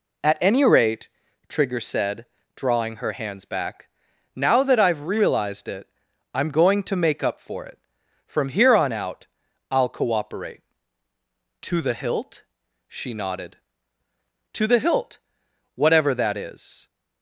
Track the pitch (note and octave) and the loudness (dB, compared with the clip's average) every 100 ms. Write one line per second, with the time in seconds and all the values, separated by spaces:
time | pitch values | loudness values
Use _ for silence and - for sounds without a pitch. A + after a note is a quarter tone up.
0 | _ _ D3+ D#3+ F#3+ B3 C#4 D3 A2+ A2+ | _ _ 0 2 2 4 6 6 4 0
1 | - _ _ _ _ - C3+ B2 - A#2+ | -10 _ _ _ _ -2 -2 -2 -4 -2
2 | G2+ G#2 - _ _ - C3 A#2+ A2+ A2+ | -2 -4 -12 _ _ -6 -2 0 -2 -4
3 | A#2 G2+ G#2+ G2 - F#2+ F2+ - - _ | -6 -6 -8 -8 -8 -6 -6 -10 -20 _
4 | _ _ _ - C#3 A#3 C4+ A#3 F#3 D#3 | _ _ _ -4 2 2 4 4 2 0
5 | D3+ G#3+ G3 B2 G#2 G2+ - G2 - _ | -4 0 2 2 -2 -6 -8 -10 -12 _
6 | _ _ _ B2+ D3+ D3+ F3+ G3+ G3 F#3 | _ _ _ -4 -2 2 2 2 -2 -2
7 | E3 D3 C3 - - F#2+ - - _ _ | 0 0 -4 -6 -12 -10 -10 -18 _ _
8 | _ _ _ D#3 C#3 C3+ B3+ G#3+ C#3 A2 | _ _ _ -2 -2 4 6 6 2 -2
9 | F#2 - _ _ _ _ _ C3 B2+ - | -4 -8 _ _ _ _ _ 0 0 0
10 | B2 A2 - G2 F2 - _ _ _ _ | -2 0 -4 -8 -8 -12 _ _ _ _
11 | _ _ _ _ _ _ - F3 C3 A#2 | _ _ _ _ _ _ -4 -2 -2 -4
12 | B2+ D#3 B3+ - _ _ _ _ _ - | -4 -4 -6 -18 _ _ _ _ _ -10
13 | B2+ A2 F#2+ F#2 F2 _ _ _ _ _ | -8 -6 -6 -6 -10 _ _ _ _ _
14 | _ _ _ _ _ - G#3+ A#3 C#4 C#4 | _ _ _ _ _ -4 0 2 2 -2
15 | - - _ _ _ _ _ - D3+ D#3+ | -4 -18 _ _ _ _ _ 0 4 4
16 | C#3+ A#2+ A2 G2+ E2+ E2+ - - - _ | 2 0 -2 -2 -8 -12 -16 -18 -20 _
17 | _ _ | _ _